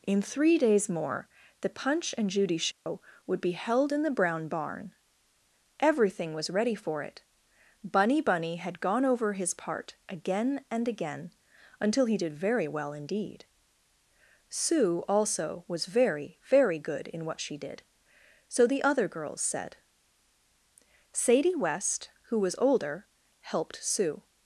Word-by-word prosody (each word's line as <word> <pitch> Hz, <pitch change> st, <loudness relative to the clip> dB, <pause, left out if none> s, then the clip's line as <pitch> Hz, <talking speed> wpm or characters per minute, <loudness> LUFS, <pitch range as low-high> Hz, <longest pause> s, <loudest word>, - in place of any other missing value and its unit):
In 200 Hz, 0 st, +2 dB
three 305 Hz, +10 st, +4 dB
days 210 Hz, -8 st, +4 dB
more 160 Hz, -4 st, -3 dB, 0.3 s
the -, -, -1 dB
Punch 295 Hz, +6 st, -1 dB
and 215 Hz, -3 st, 0 dB
Judy 195 Hz, -3 st, +1 dB
show 165 Hz, +3 st, -3 dB, 0.3 s
would 185 Hz, -, -2 dB
be 180 Hz, -2 st, +1 dB
held 245 Hz, +10 st, +1 dB
in 295 Hz, -, +1 dB
the 310 Hz, -4 st, -1 dB
Brown 165 Hz, -4 st, +1 dB
barn. 190 Hz, +6 st, -6 dB, 0.9 s
Everything 210 Hz, -, +3 dB
was 155 Hz, +1 st, -3 dB
ready 215 Hz, +6 st, +1 dB
for 155 Hz, -7 st, -5 dB
it, -, -, -14 dB, 0.6 s
Bunny 205 Hz, +9 st, +4 dB
Bunny 170 Hz, -, +1 dB
had 175 Hz, 0 st, -9 dB
gone 200 Hz, +9 st, +2 dB
over 235 Hz, -5 st, +2 dB
his 180 Hz, -3 st, 0 dB
part 160 Hz, -, -8 dB
again 205 Hz, -, -2 dB
and 230 Hz, +1 st, -2 dB
again 180 Hz, -6 st, -5 dB, 0.5 s
until 215 Hz, +6 st, +3 dB
he 220 Hz, -3 st, +1 dB
did 170 Hz, -5 st, -3 dB
very 195 Hz, +5 st, 0 dB
well 145 Hz, -1 st, -5 dB
indeed. 150 Hz, +8 st, -7 dB, 1.0 s
Sue, 245 Hz, -, +2 dB
also, 210 Hz, -3 st, +1 dB
was 170 Hz, -2 st, -2 dB
very, 180 Hz, -, +1 dB
very 265 Hz, -11 st, +5 dB
good 150 Hz, -, -7 dB
in 165 Hz, -1 st, -9 dB
what 160 Hz, 0 st, -7 dB
she 150 Hz, -, -6 dB
did, -, -, -12 dB, 0.7 s
so 240 Hz, -1 st, +6 dB
the 275 Hz, +1 st, -1 dB
other 280 Hz, +1 st, +4 dB
girls -, -, -8 dB
said. -, -, -2 dB, 1.4 s
Sadie 285 Hz, +9 st, +5 dB
West, -, -, -1 dB, 0.2 s
who 230 Hz, -3 st, +1 dB
was 185 Hz, -3 st, 0 dB
older, 195 Hz, -, +1 dB, 0.3 s
helped -, -, -5 dB
Sue. -, -, 0 dB
200 Hz, 145 wpm, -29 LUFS, 170-245 Hz, 1.4 s, so